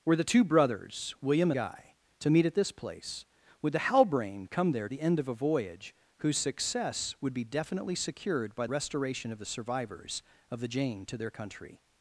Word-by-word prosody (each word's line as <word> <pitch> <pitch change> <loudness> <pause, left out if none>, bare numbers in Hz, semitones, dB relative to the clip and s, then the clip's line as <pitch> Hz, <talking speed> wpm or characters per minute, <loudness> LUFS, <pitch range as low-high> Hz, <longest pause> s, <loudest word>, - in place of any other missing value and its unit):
Were 165 +1 +6
the 170 - +2
two 240 +7 +7
brothers, 150 - +2
William 155 +5 +4
Guy, 130 -5 -4 0.2
to 150 - 0
meet 165 +2 +8
at 165 - +1
this 200 -1 +2
place? - - -9 0.4
Would 150 0 +1
the 160 - +2
Halbrane 120 - +4
come 175 - +1
there 105 -4 -4
the 135 +6 -9
end 165 0 +3
of 140 - -5
a 125 - -2
voyage 115 - -2 0.3
whose 150 -1 +2
success 235 - -1
would 135 -2 -3
be 125 -2 -3
definitely 155 +9 -3
secured 145 - -3
by 120 - -2
restoration 135 -3 -3
of 110 - -11
the 105 - -11
survivors 120 -1 -5 0.3
of 120 - -6
the 125 - -4
Jane 120 -6 -3
to 125 +4 -8
their 110 -1 -6
country? 105 -4 -13
135 Hz, 190 wpm, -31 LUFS, 115-160 Hz, 0.4 s, meet